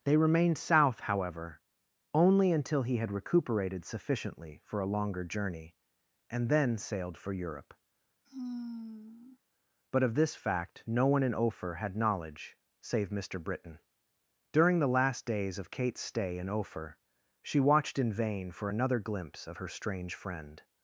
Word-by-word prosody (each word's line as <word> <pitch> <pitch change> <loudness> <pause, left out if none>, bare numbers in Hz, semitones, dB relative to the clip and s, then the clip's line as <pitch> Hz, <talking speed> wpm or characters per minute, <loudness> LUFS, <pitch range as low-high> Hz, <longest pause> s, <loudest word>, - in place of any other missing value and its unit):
They 145 +2 +5
remained 165 +1 +5
south, 150 -7 +5
however, 85 -5 -3 0.5
only 185 +4 +7
until 150 -2 +1
he 125 0 0
had 115 -2 -2
recuperated 100 - 0
sufficiently 75 -3 -5
for 105 - -5
a 95 - -1
longer 100 -2 -2
journey, 85 -3 -5 0.5
and 120 0 -2
then 140 -7 +4
sailed 95 -6 -5
for 100 - -6
Europe, 85 -7 -8 2.2
but 130 0 +3
of 120 -3 +2
this 155 0 +3
fact 85 0 -3
no 120 +3 +2
one 140 0 +5
in 125 -3 +1
Ophir 110 -7 -1
had 100 +2 -5
knowledge 95 -9 -2 0.2
save 100 -3 -1
Mister 100 -2 -5
Britton. 80 -1 -8 0.7
During 170 +3 +6
the 135 -5 +3
last 130 0 +2
days 100 -6 -2
of 90 - -10
Kate's 125 -2 -2
stay 90 -1 -3
in 90 +1 -6
Ophir 80 -7 -5 0.4
she 145 - +1
watched 145 +2 +4
in 125 -4 +2
vain 100 -4 -3
for 100 +3 -5
another 120 +5 +1
glimpse 100 -7 -7
of - - -10
her - - -7
strange 90 -2 -6
friend. 80 -6 -10
105 Hz, 150 wpm, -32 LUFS, 90-130 Hz, 2.2 s, only